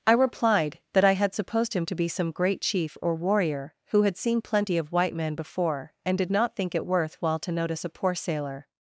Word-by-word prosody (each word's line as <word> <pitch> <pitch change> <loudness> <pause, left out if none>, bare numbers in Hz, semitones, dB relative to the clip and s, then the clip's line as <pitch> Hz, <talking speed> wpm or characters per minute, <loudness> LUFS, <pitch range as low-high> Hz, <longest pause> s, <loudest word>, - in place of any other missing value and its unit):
I 225 - +9
replied, 225 - +3
that 190 - +6
I 195 -1 +8
had 195 0 +1
supposed 225 +2 -1
him 175 -2 0
to 190 - -4
be 170 0 0
some 170 -1 -2
great 180 +4 0
chief 170 -6 -1
or 170 -1 0
warrior, 160 -6 0 0.2
who 210 - +6
had 200 -3 +1
seen 235 +3 0
plenty 205 -5 0
of 155 -2 -3
white 175 +1 +2
men 160 -2 -3
before, 160 -2 -3
and 185 0 +1
did 190 0 -1
not 220 +4 +2
think 185 -4 -3
it - - -1
worth 180 -1 -1
while 160 -2 0
to 175 - -5
notice 165 0 -2
a - - -3
poor 180 +2 -1
sailor. 145 -5 -4
180 Hz, 230 wpm, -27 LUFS, 160-200 Hz, 0.2 s, I